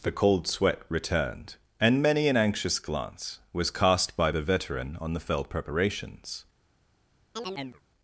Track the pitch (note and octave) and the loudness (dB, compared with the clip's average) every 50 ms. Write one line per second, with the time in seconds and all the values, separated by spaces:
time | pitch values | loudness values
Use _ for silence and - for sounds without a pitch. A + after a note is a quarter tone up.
0 | - G2 - - G#2 G2+ G2 F2+ D#2 - - - G2 F2+ - - - _ E2 D#2+ | -4 -4 -2 4 4 4 4 4 2 -4 -2 2 2 0 0 0 -6 _ -4 -4
1 | - - F#2 E2 D2 B1 - - F2 - - _ _ _ _ _ G#2+ A2+ B2+ C#3 | -2 0 0 0 0 0 -4 -10 -14 -16 -18 _ _ _ _ _ 4 4 4 6
2 | D3 D3+ D3+ D3 D3+ D3 C3 A#2 A2 G#2 G2+ - - F2+ - - - - D2+ C#2+ | 4 4 4 4 2 4 4 4 2 2 0 0 -2 -4 -4 -4 -4 -4 -4 -4
3 | A#1 G1+ - - - - - - _ _ - F2 E2+ - - - G2+ F#2 F#2 F2+ | -4 -8 -12 -14 -14 -14 -14 -16 _ _ -4 -2 -2 -2 0 4 4 4 6 4
4 | - - - - E2+ D#2 E2+ D#2+ D2+ D#2 F#2 F#2 - - C#2 B1+ B1+ C#2 D#2 - | 2 -4 0 0 0 2 2 0 0 0 0 0 0 -4 -6 -6 -6 -8 -8 -8
5 | - E2 E2 D#2+ - - E2 C#2+ C#2 - - D#2+ - - C#2+ E2 F#2+ G2+ - - | -6 -4 -4 -4 -2 -2 -4 -4 -4 -4 -6 -6 -6 -2 0 0 0 0 0 -4
6 | - - - - - - - - - _ _ _ _ _ _ _ _ _ _ _ | -10 -12 -16 -16 -14 -14 -14 -14 -16 _ _ _ _ _ _ _ _ _ _ _
7 | _ _ _ _ _ _ _ A3 A#3+ F#3+ F#3+ E3 C#3 C3 B2 C#3+ _ _ _ _ | _ _ _ _ _ _ _ -10 -8 -8 -8 -8 -10 -12 -14 -20 _ _ _ _